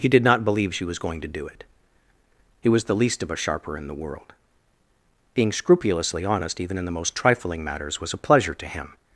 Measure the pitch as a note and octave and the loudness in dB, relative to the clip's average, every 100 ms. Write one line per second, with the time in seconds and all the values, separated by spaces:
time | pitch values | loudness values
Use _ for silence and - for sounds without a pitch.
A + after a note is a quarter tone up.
0 | C3+ B2+ A#2+ A#2+ A2 G#2 G2+ - F2 E2+ | 6 6 6 4 2 0 -2 -2 -6 -6
1 | F2 E2 D#2 D#2 D2 - - _ _ _ | -6 -6 -8 -10 -12 -14 -20 _ _ _
2 | _ _ _ _ _ _ A#2+ A2+ - G#2 | _ _ _ _ _ _ 2 2 2 0
3 | A#2+ - E2+ E2 - D#2 - D2+ C#2+ C#2+ | 0 0 -6 -4 -2 -4 -6 -10 -10 -10
4 | D#2 C2+ - _ _ _ _ _ _ _ | -10 -12 -16 _ _ _ _ _ _ _
5 | _ _ _ - A2 - - F3+ G#2 E2+ | _ _ _ 0 0 0 4 6 6 0
6 | E2+ E2 F#2+ G#2 E2 - F2+ F#2 F2+ E2 | -2 -4 -2 -2 -2 -6 -6 -4 -4 -4
7 | E2+ - B2+ B2 F2+ E2 D2+ D2 D2 - | -6 2 2 2 -2 -6 -6 -8 -8 -8
8 | D#2+ - - C#3+ E2+ - C#2+ E2 C#2+ - | -8 -8 4 4 4 -8 -10 -10 -12 -16
9 | _ | _